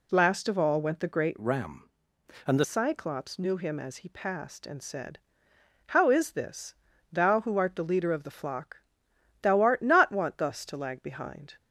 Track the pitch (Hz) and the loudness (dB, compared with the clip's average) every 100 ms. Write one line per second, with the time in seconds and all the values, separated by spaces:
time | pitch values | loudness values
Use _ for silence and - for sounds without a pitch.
0 | _ 185 175 196 - 190 156 151 151 160 | _ 4 4 2 -2 2 2 2 0 -4
1 | 165 160 156 - 110 135 82 67 _ _ | -4 0 -2 -2 -2 -2 -4 -12 _ _
2 | _ _ _ - - 135 147 226 254 320 | _ _ _ -8 0 2 2 0 -2 -4
3 | 160 135 - - 185 190 165 151 131 - | -6 -8 -10 -6 -4 -4 -4 -6 -10 -12
4 | 175 - 196 180 147 - - 139 - 139 | -16 -10 -8 -8 -10 -14 -12 -12 -10 -10
5 | - - _ _ _ _ _ _ - 330 | -12 -14 _ _ _ _ _ _ 0 4
6 | 330 285 320 - - - - _ _ _ | 6 4 2 -6 -8 -10 -16 _ _ _
7 | _ 165 180 220 226 202 185 185 165 185 | _ 0 4 2 2 0 0 -2 -2 0
8 | 170 156 147 - 147 127 135 - _ _ | 0 -2 -4 -10 -8 -8 -10 -20 _ _
9 | _ _ _ _ 202 196 220 254 233 349 | _ _ _ _ 2 4 4 2 6 6
10 | 330 196 160 - 147 - - 143 135 131 | 6 2 -2 -2 -4 -4 -12 -8 -8 -8
11 | - 127 - - 147 - _ | -10 -10 -12 -12 -18 -20 _